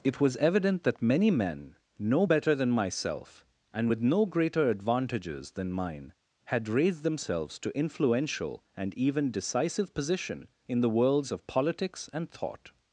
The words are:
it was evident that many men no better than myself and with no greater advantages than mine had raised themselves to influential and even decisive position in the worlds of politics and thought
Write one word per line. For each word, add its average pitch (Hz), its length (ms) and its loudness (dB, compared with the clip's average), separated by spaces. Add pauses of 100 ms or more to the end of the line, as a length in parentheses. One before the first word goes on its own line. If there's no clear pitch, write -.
it 135 160 0
was 131 180 4
evident 185 480 2
that - 180 0
many 151 280 4
men 78 460 0 (220)
no 131 280 2
better 156 320 4
than 131 160 0
myself 92 760 -4 (260)
and 117 180 0
with 113 120 0
no 165 260 4
greater 160 420 0
advantages 101 840 -2
than 95 200 -4
mine 80 400 -6 (340)
had 113 220 -2
raised 151 360 0
themselves 95 560 -4
to - 180 -6
influential 131 840 -2 (120)
and 98 180 -4
even 139 360 0
decisive 139 640 -2
position 143 540 -4 (200)
in 120 120 0
the 120 100 4
worlds 131 400 2
of 95 160 -6
politics 165 680 -2
and 165 180 -6
thought - 420 -8 (200)